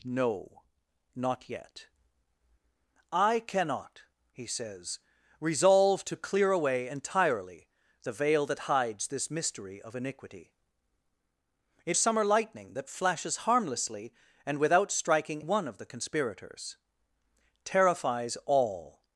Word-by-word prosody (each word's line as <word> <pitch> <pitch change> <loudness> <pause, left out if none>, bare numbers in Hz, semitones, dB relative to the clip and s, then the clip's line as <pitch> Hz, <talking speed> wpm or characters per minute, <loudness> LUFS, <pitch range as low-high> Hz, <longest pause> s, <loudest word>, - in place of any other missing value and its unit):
No! 125 -1 -3 0.5
not 125 0 -4
yet. - - -13 1.2
"I 225 +3 +4
cannot," 185 - -4 0.3
he 120 - -14
says, 95 -5 -6 0.4
"resolve 190 +5 +5
to 165 - -5
clear 195 +2 +1
away 135 -9 +1
entirely 140 - -1 0.4
the - - -5
veil 145 0 +2
that 145 - -4
hides 115 -5 0
this 135 -3 -4
mystery 100 -11 -5
of 115 +2 -16
iniquity." 130 +1 -10 1.3
It 175 +1 +1
summer 225 +3 +4
lightning 210 - 0
that 135 - -9
flashes 180 -3 -1
harmlessly 120 - 0 0.3
and 145 +1 -3
without 175 +6 +4
striking 155 -1 +1
one 200 +8 -1
of - - -11
the - - -14
conspirators, 485 -5 -6 0.9
terrifies 170 - +2
all. 135 -4 0
150 Hz, 110 wpm, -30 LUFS, 125-190 Hz, 1.3 s, resolve